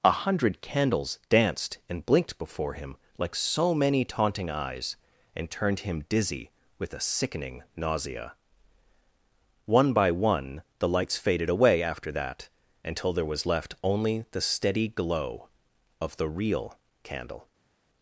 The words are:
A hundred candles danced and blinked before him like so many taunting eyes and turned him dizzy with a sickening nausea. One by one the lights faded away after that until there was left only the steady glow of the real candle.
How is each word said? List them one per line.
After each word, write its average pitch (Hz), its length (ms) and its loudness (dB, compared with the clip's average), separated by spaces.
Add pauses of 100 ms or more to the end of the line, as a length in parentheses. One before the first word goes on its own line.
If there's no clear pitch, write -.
A 92 80 10
hundred 131 500 0
candles 110 580 0 (100)
danced 107 480 4 (100)
and 87 180 -6
blinked - 340 2
before 76 340 -6
him 69 240 -10 (220)
like - 160 -4
so - 400 0
many 139 280 2
taunting 104 460 0
eyes 67 460 -6 (400)
and 82 140 -6
turned 101 320 0
him 80 280 -4
dizzy 85 400 0 (300)
with - 140 -6
a 69 60 -10
sickening 67 640 -4 (140)
nausea. 71 580 -4 (1300)
One 127 280 4
by 101 160 6
one 85 540 0 (160)
the 90 100 2
lights 90 280 0
faded 87 320 0
away 95 340 4
after 80 300 -6
that 67 360 -8 (340)
until 85 300 -2
there 82 120 0
was 76 200 -4
left 85 380 -2
only 110 480 0
the 92 100 -4
steady 104 460 0
glow 82 640 -4 (500)
of 80 180 -4
the 80 100 0
real 82 520 -2 (240)
candle. - 440 -12 (540)